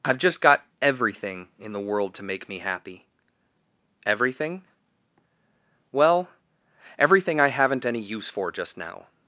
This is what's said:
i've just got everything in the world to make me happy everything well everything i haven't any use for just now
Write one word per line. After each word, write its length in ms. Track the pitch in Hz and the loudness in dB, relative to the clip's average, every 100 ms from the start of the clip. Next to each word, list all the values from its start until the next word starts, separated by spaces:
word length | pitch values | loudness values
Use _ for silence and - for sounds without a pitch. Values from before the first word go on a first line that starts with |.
i've 140 | - 127 | 0 2
just 240 | 180 - | 2 4
got 220 | 151 143 _ _ | 4 4 _ _
everything 680 | 143 131 113 98 101 92 90 _ | 0 2 -2 -2 -8 -8 -14 _
in 140 | 107 | -10
the 60 | 101 | -8
world 360 | 101 104 98 | -4 -2 -2
to 80 | - | -6
make 260 | 98 95 - | -8 -8 -8
me 80 | 95 | -8
happy 480 | 95 92 - 90 _ _ _ _ _ _ _ _ _ _ | -6 -6 -8 -18 _ _ _ _ _ _ _ _ _ _
everything 580 | 110 107 127 127 156 185 185 _ _ _ _ _ _ _ _ _ _ _ _ | -2 0 -2 -2 -6 -6 _ _ _ _ _ _ _ _ _ _ _ _ _
well 380 | 135 156 175 175 _ _ _ _ _ - - | 2 4 4 -2 _ _ _ _ _ -20 0
everything 420 | 147 190 180 156 | 4 4 4 2
i 100 | 143 | 2
haven't 360 | 123 135 135 | 4 2 2
any 160 | 123 117 | -2 -4
use 260 | 101 110 | -6 -10
for 260 | - - 92 | -8 -6 -4
just 260 | 95 85 - | -4 -8 -10
now 320 | 85 92 - _ | -14 -14 -20 _